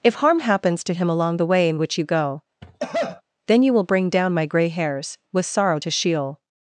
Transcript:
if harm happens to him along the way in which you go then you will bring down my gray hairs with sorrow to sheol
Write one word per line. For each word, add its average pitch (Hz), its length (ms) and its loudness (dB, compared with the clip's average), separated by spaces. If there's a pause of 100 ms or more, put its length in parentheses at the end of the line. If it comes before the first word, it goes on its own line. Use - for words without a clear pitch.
if 233 120 4
harm 330 240 2
happens 196 460 0
to 180 100 -2
him 175 160 0
along 170 260 0
the 170 80 0
way 180 240 2
in 156 80 -2
which 156 180 -2
you 170 80 -2
go 147 380 -2 (1040)
then 233 160 4
you 262 100 4
will 220 100 4
bring 185 280 2
down 180 240 0
my 160 100 2
gray 170 240 0
hairs 151 480 -6 (160)
with 185 140 0
sorrow 190 320 2
to 156 140 -4
sheol 147 500 -2 (220)